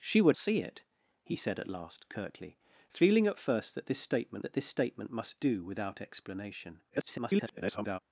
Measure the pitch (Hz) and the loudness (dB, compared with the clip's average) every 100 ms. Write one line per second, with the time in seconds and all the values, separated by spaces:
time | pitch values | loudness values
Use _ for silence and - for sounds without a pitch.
0 | - 220 175 131 - 214 90 - _ _ | 6 8 8 6 2 0 -2 -10 _ _
1 | _ _ - - - 98 101 92 85 - | _ _ -8 -4 -2 -4 -4 -8 -10 -16
2 | - - 95 - 87 _ _ _ _ - | -12 -8 -8 -10 -18 _ _ _ _ 4
3 | 180 220 208 - - 113 - - - - | 6 6 4 0 0 0 0 -10 -4 -4
4 | - 127 - 104 - - - - 123 - | 0 -2 -2 -8 -4 -4 -2 -2 -2 -2
5 | 104 113 - - 143 104 87 98 98 - | -6 -6 -8 -2 0 0 -2 -6 -6 -6
6 | - - - 95 101 - 90 82 _ - | -14 -12 -10 -8 -8 -10 -14 -16 _ -6
7 | - - 120 196 - - 95 - 104 92 | -4 -6 0 0 0 -4 -4 -2 -4 -6
8 | _ | _